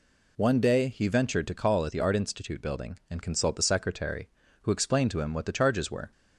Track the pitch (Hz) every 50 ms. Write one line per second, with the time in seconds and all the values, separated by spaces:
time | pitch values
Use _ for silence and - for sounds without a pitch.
0 | _ _ _ _ _ _ _ - 101 120 131 127 110 123 123 131 131 135 113 -
1 | 107 101 98 123 131 - - 87 76 - 87 - - 107 107 90 78 76 - -
2 | 71 92 101 104 101 - - - - - 73 - - 78 69 67 65 58 90 -
3 | _ _ 87 87 - 90 80 - - - - - - - 95 92 - - - -
4 | 78 - - 69 - _ _ _ _ _ _ _ _ 110 101 - - - 131 139
5 | 135 110 85 82 76 76 80 80 78 - - - 131 135 120 95 80 - 85 85
6 | - - _ _ _ _ _